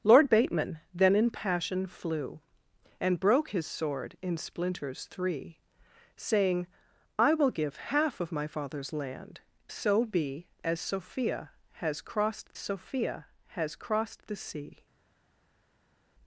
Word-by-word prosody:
Lord 255 Hz, +7 st, +11 dB
Bateman 220 Hz, -, +3 dB, 0.2 s
then 190 Hz, +2 st, +7 dB
in 220 Hz, +3 st, +5 dB
passion 185 Hz, -3 st, -1 dB
flew, 160 Hz, -6 st, -5 dB, 0.6 s
And 180 Hz, -1 st, +2 dB
broke 255 Hz, -, +5 dB
his 170 Hz, -6 st, -2 dB
sword 145 Hz, -5 st, -4 dB
in 175 Hz, -2 st, -1 dB
splinters 170 Hz, -5 st, -4 dB
three, 175 Hz, -3 st, -4 dB, 0.6 s
Saying, 185 Hz, -5 st, +2 dB, 0.5 s
"I 310 Hz, -, +7 dB
will 285 Hz, -4 st, +4 dB
give 150 Hz, -, -4 dB
half 295 Hz, -6 st, +2 dB
of 175 Hz, 0 st, -2 dB
my 150 Hz, -2 st, -2 dB
father's 145 Hz, -1 st, -6 dB
land, 140 Hz, -4 st, -6 dB, 0.3 s
So 210 Hz, +3 st, +3 dB
be 170 Hz, -, -2 dB, 0.2 s
as 165 Hz, 0 st, 0 dB
Sophia 200 Hz, +6 st, -3 dB, 0.2 s
has -, -, -3 dB
crossed 215 Hz, 0 st, -2 dB
Sophia 200 Hz, +6 st, -3 dB, 0.2 s
has 160 Hz, -5 st, -3 dB
crossed 220 Hz, +1 st, -2 dB
the 210 Hz, -, -4 dB
sea." 150 Hz, -6 st, -9 dB
185 Hz, 120 wpm, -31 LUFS, 155-215 Hz, 0.6 s, Lord